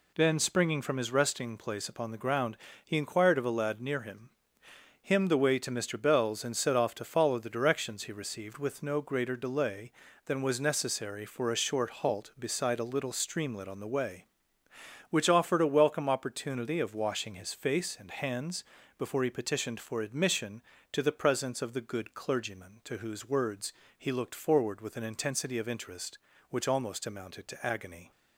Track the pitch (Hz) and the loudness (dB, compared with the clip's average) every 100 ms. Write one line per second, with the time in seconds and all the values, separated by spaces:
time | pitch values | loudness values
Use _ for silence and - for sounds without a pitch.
0 | _ - 160 156 - 185 170 151 - 135 | _ 2 4 4 2 2 2 0 -2 -2
1 | 117 135 143 - 120 107 - 104 - - | 2 4 4 0 -8 -8 -6 -6 -6 -8
2 | 113 113 127 143 117 110 - - _ 160 | -8 -4 -2 0 0 -4 -16 -20 _ -2
3 | 143 180 185 143 123 113 107 107 127 143 | 2 6 6 6 2 0 0 -2 -4 -6
4 | 110 101 117 _ _ _ - - - _ | -6 -14 -20 _ _ _ -20 -20 -20 _
5 | - 196 190 147 135 131 131 123 - 113 | 2 2 4 6 6 4 0 -4 -4 0
6 | 139 147 110 107 123 113 156 127 117 - | 4 6 4 -2 -4 0 2 4 2 0
7 | - 165 156 120 113 117 143 160 - 104 | -2 4 4 2 -2 2 2 2 -2 -8
8 | - 104 98 - 107 127 143 - 147 147 | -10 -8 -8 -8 -10 -4 -4 -4 -4 -4
9 | 143 131 123 123 127 135 127 98 117 - | 0 -2 0 -2 -2 0 0 -2 -14 -20
10 | - - - 135 135 123 147 143 127 - | -20 -18 -4 0 0 2 0 0 -2 -4
11 | 104 101 104 - 123 117 - 139 117 - | -6 -8 -10 -2 0 2 0 0 0 0
12 | 143 104 - - 120 - 127 120 117 135 | 0 0 -6 -10 -6 -2 0 0 -2 -4
13 | 131 - - 170 147 104 95 98 107 135 | -4 -4 -4 -2 -4 -4 -8 -10 -4 -2
14 | 117 92 _ _ _ _ _ - - - | -2 -6 _ _ _ _ _ -20 -20 -20
15 | - 160 170 175 165 170 160 143 151 156 | 0 2 6 6 6 4 6 8 6 6
16 | 143 131 135 - 147 131 117 165 110 107 | 0 0 -2 -8 -6 -4 -2 -2 -2 0
17 | 107 101 113 95 107 - 135 156 175 - | -2 -2 -8 -8 -10 -4 0 0 -2 -10
18 | 95 - 139 123 156 180 - - - _ | -12 -6 -4 -4 -4 -8 -12 -20 -20 _
19 | 123 139 127 127 - 143 - 113 - 117 | -4 0 0 -2 -2 -2 -2 -8 -6 -6
20 | 107 127 180 - 104 110 _ - _ - | -4 0 0 0 -4 -12 _ -20 _ 0
21 | 143 - 151 131 135 117 123 123 113 120 | 0 4 2 4 -2 -6 -4 -6 -4 -4
22 | 107 - - 127 110 92 92 110 - 107 | -4 -8 -2 -2 -2 -12 -18 -20 -10 -8
23 | 113 107 113 139 117 101 - _ - _ | -6 -8 -2 0 0 -2 -10 _ -20 _
24 | 143 127 117 - - 151 110 98 107 - | -4 -2 -4 -4 4 6 4 -4 -10 -6
25 | 110 110 143 131 135 120 110 117 - 90 | -6 -4 -2 -2 -2 -2 -2 -6 -8 -10
26 | - - _ _ _ 127 - 135 117 95 | -12 -14 _ _ _ -2 0 0 0 -6
27 | 117 101 92 95 - - 123 110 95 85 | -8 -10 -12 -14 -14 -6 -4 -4 -6 -16
28 | 90 _ _ | -20 _ _